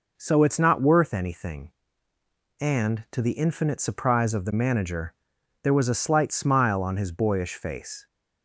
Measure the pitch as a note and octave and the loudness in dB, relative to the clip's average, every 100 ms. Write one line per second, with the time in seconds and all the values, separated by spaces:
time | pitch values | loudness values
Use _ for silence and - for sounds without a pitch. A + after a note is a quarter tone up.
0 | _ _ - D#3 D3+ - E3 - C3+ E3+ | _ _ 0 4 4 4 2 4 4 4
1 | D#3+ G2 F2+ E2+ F2+ D2 C2+ _ _ _ | 4 -2 -4 -6 -10 -10 -14 _ _ _
2 | _ _ _ _ _ _ D3 C3+ G#2+ A2 | _ _ _ _ _ _ -2 0 0 -2
3 | - - A#2 - D#3+ - D#3 C3+ - - | -6 -4 -2 0 -2 0 -2 -2 -6 -2
4 | C3 A#2+ A2+ A2 F#2 G#2+ B2 A#2 F2+ E2+ | 0 2 2 -2 -2 0 0 0 -2 -4
5 | D#2+ _ _ _ _ _ C#3+ C#3+ B2 A#2 | -8 _ _ _ _ _ 0 2 2 -2
6 | - D#3 D3 - C#3+ C3+ A#2+ G2 F#2 F#2+ | 2 0 0 -2 2 4 4 2 -2 -2
7 | F#2+ E2 A2 F#2+ F2 - E2+ C2+ - - | -4 -2 0 0 -2 -6 -8 -8 -12 -18
8 | _ _ _ _ | _ _ _ _